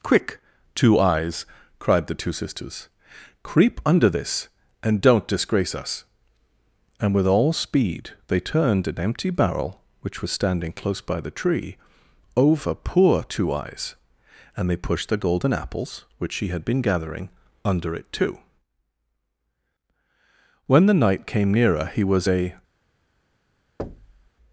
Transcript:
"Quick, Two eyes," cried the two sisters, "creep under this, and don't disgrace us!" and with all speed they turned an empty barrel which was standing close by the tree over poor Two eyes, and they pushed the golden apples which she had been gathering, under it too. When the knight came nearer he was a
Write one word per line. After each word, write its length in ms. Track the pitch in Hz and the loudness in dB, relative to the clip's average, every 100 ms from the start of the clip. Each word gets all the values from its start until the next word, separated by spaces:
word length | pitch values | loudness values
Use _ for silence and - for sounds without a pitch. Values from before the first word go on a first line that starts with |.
"Quick, 360 | - 247 - - _ _ _ | 4 2 2 -16 _ _ _
Two 260 | - 120 101 | 2 4 6
eyes," 460 | 95 80 82 - - - _ _ | 4 2 -2 -8 -14 -20 _ _
cried 300 | - 90 76 | 0 0 0
the 60 | |
two 180 | 82 90 | -6 -6
sisters, 560 | 82 90 - - - - _ _ - - _ | -6 -8 -10 -14 -14 -20 _ _ -20 -20 _
"creep 400 | - 147 226 - | -2 4 4 2
under 240 | - 175 113 | 2 4 4
this, 400 | 80 - - - _ _ _ | 2 -6 -10 -10 _ _ _
and 200 | 113 107 | -2 2
don't 260 | 131 117 - | 4 4 2
disgrace 460 | 95 - 107 90 | -4 0 0 0
us!" 320 | 71 - - _ _ _ _ _ _ _ _ _ _ | -6 -10 -12 _ _ _ _ _ _ _ _ _ _
and 120 | 104 | 0
with 120 | 98 95 | 2 4
all 260 | 98 143 | 4 2
speed 600 | 165 - 139 104 - - - _ | 0 -2 0 0 -4 -12 -20 _
they 120 | 92 | -2
turned 480 | - 160 151 98 85 | 0 0 2 2 0
an 100 | 85 | -4
empty 300 | 92 117 185 | -4 -4 -4
barrel 560 | 175 98 73 67 - _ _ | 0 0 0 -6 -10 _ _
which 220 | 101 - | -10 -8
was 100 | 92 | -8
standing 400 | - 98 90 82 | -2 -2 -2 -6
close 300 | - 98 95 | -6 -6 -6
by 180 | - 87 | -6 -6
the 100 | 82 | -6
tree 460 | - 180 147 85 - _ _ _ _ _ | -6 -4 -4 -6 -16 _ _ _ _ _
over 400 | - 147 156 - | 2 2 2 -2
poor 500 | 82 - 180 185 90 | -6 -2 2 4 2
Two 280 | - - 87 | -2 -4 -2
eyes, 440 | 71 - - - - _ _ _ - _ - | -2 -8 -12 -14 -16 _ _ _ -20 _ -4
and 140 | 90 | -2
they 60 | 87 | -2
pushed 320 | - 82 - | -2 -4 -2
the 100 | 104 | -2
golden 340 | 95 90 135 | 0 0 -2
apples 540 | 127 - 85 - - _ _ | -4 -6 -10 -10 -14 _ _
which 120 | 85 | -8
she 180 | - 95 | -6 -6
had 140 | 87 | -4
been 160 | 82 131 | -2 -2
gathering, 500 | 113 87 80 80 95 _ _ _ | 0 -2 -4 -12 -14 _ _ _
under 320 | 107 92 80 82 | -2 -2 -2 -8
it 160 | - | -10
too. 260 | - - - _ _ _ _ _ _ _ _ _ _ _ _ _ _ _ _ _ _ _ _ _ _ - | -4 -4 -4 _ _ _ _ _ _ _ _ _ _ _ _ _ _ _ _ _ _ _ _ _ _ 4
When 180 | 135 196 | 6 6
the 80 | |
knight 320 | 196 107 95 - | 6 4 2 -2
came 260 | 107 101 | 0 2
nearer 340 | 104 117 78 78 | 4 4 2 -2
he 180 | - | -2
was 240 | 98 95 | 2 2
a 320 | 92 92 90 - _ _ _ _ _ _ _ _ _ _ _ _ - - - _ _ _ _ | 2 0 -2 -8 _ _ _ _ _ _ _ _ _ _ _ _ -16 -16 -20 _ _ _ _